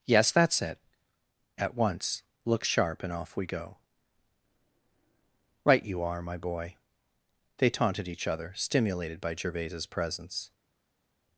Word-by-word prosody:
"Yes, 110 -3 +8
that's 170 -1 +6
it, - - -4 0.8
at - - -2
once. - - 0 0.2
Look 115 -1 +1
sharp 85 -8 +2
and 90 -2 -4
off 85 -1 -8
we 95 - -1
go!" 85 - -7 1.9
"Right - - +7
you 90 -3 -4
are, 85 0 -3
my 85 0 -6
boy!" 85 0 -6 0.8
They - - +6
taunted 100 -3 0
each 85 0 -5
other, 85 +3 -3
stimulated 90 - 0
by 85 -2 -4
Gervaise's 85 -2 -4
presence. 85 -2 -4
85 Hz, 125 wpm, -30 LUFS, 85-100 Hz, 1.9 s, Yes